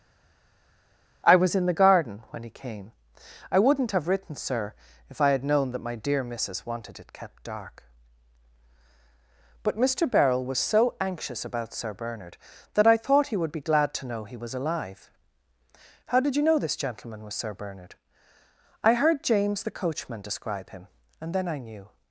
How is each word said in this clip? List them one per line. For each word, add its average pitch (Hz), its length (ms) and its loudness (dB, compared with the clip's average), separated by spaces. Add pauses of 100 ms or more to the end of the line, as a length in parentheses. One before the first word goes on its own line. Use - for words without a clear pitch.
(1200)
"I 180 120 10
was 175 180 4
in 180 120 2
the 175 60 2
garden 160 580 4
when 113 120 -10
he 113 60 -12
came. 107 420 -12 (580)
I 185 100 4
wouldn't 254 340 2
have 160 160 0
written, 190 260 -2
sir, 110 400 -4 (340)
if - 120 -6
I 143 100 6
had 131 140 0
known 143 260 2
that 120 120 -6
my 120 120 -6
dear 139 280 -2
missus 117 440 -8
wanted 117 320 -8
it - 140 -18
kept - 320 -16
dark. 107 400 -10 (1800)
But - 140 -2
Mister 254 280 0
Beryl 135 400 2
was 127 140 -4
so - 400 2
anxious 175 460 -6
about 117 280 -6
Sir 110 200 -6
Bernard 107 440 -10 (360)
that 208 140 4
I 226 100 8
thought 277 320 2
he 214 80 -2
would 165 160 -2
be 156 80 -6
glad 151 340 2
to 135 120 -8
know 117 180 -6
he 110 100 -12
was 117 180 -8
alive." 131 580 -6 (960)
"How 254 120 2
did 254 160 0
you 285 80 2
know 320 160 4
this 170 160 -2
gentleman 113 480 -8
was 107 120 -12
Sir 107 180 -6
Bernard?" 95 420 -10 (880)
"I 233 120 6
heard 285 280 2
James 202 400 0
the - 160 -8
coachman 131 440 -4
describe 101 500 -6
him, 98 160 -12 (320)
and 165 160 -6
then 185 120 0
I 151 120 -4
knew." 110 320 -12 (180)